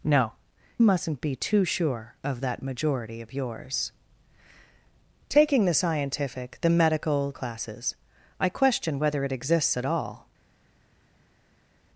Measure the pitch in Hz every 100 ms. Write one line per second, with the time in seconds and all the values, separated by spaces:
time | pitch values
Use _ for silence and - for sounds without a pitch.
0 | 160 143 110 - _ _ _ - 226 180
1 | - 143 151 135 - 208 185 - 160 117
2 | 110 _ 147 123 127 120 135 123 151 131
3 | 113 113 113 131 127 113 127 - - _
4 | _ _ _ _ - - - _ _ _
5 | _ _ _ 294 302 269 190 165 175 156
6 | 139 - 139 - 127 - 170 170 160 156
7 | 160 143 139 - 123 113 - 117 - -
8 | _ _ _ _ 180 - 269 240 - 139
9 | 151 143 135 131 135 165 - 127 127 160
10 | 110 107 _ _ _ _ _ _ _ _
11 | _ _ _ _ _ _ _ _ _